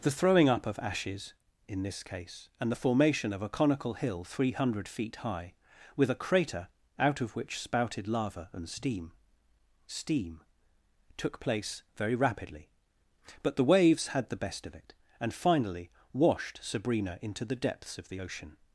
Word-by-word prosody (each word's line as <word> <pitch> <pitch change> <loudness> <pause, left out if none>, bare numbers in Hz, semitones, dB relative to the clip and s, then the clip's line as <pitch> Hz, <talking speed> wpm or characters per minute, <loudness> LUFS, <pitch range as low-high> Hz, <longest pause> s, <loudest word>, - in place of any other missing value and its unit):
The 150 - +3
throwing 175 0 +7
up 120 -3 +2
of 105 -2 -4
ashes 95 +1 -5 0.3
in 95 0 -5
this 100 -1 -6
case, 90 -2 -11
and 115 - 0
the 120 - -3
formation 135 -4 +4
of 100 - -7
a 105 - -4
conical 140 -5 +2
hill 90 -3 -4
three 130 +6 0
hundred 120 -8 -1
feet 115 -2 -6
high, 95 -5 -7 0.4
with 135 -2 +4
a 130 - +1
crater 140 - +1 0.3
out 140 0 +3
of 120 -4 -4
which - - -5
spouted 115 -4 -2
lava 100 -7 -3
and 85 -3 -9
steam 90 -12 -5 0.8
steam, 80 -1 -3 0.7
took - - -5
place 105 -3 -2
very 105 +4 -1
rapidly. 100 - -1 0.7
But - - -1
the 135 - +4
waves 170 0 +7
had - - -2
the - - -4
best - - -6
of - - -16
it, - - -21 0.3
and 115 -1 -3
finally 100 - +2 0.2
washed - - +3
Sabrina 105 -8 -2
into 105 -4 -7
the 130 - -3
depths - - -4
of - - -13
the 95 0 -9
ocean. 75 -4 -10
110 Hz, 165 wpm, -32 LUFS, 95-135 Hz, 0.8 s, throwing